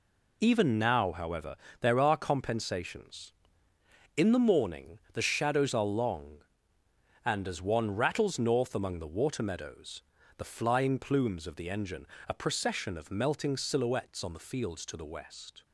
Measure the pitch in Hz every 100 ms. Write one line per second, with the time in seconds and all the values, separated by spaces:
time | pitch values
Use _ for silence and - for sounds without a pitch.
0 | _ _ _ _ 220 240 165 110 113 123
1 | 92 85 82 82 73 65 - - 120 120
2 | 147 156 - 139 - 117 - 92 87 -
3 | - - - _ _ _ _ _ _ -
4 | _ - 208 247 233 170 101 76 69 85
5 | _ - - - 147 143 139 117 104 104
6 | 120 82 73 76 _ _ _ _ _ _
7 | _ _ 120 101 95 85 92 113 110 98
8 | 143 - 214 147 117 117 127 107 98 90
9 | 78 87 147 - 107 85 73 62 - -
10 | _ _ - - - - 113 123 135 131
11 | - 139 120 87 82 76 85 101 98 78
12 | 67 - - - 160 - 240 - - 85
13 | 76 95 131 151 147 135 - 143 120 123
14 | - - 92 80 - 131 104 82 - 82
15 | 76 80 - - - - _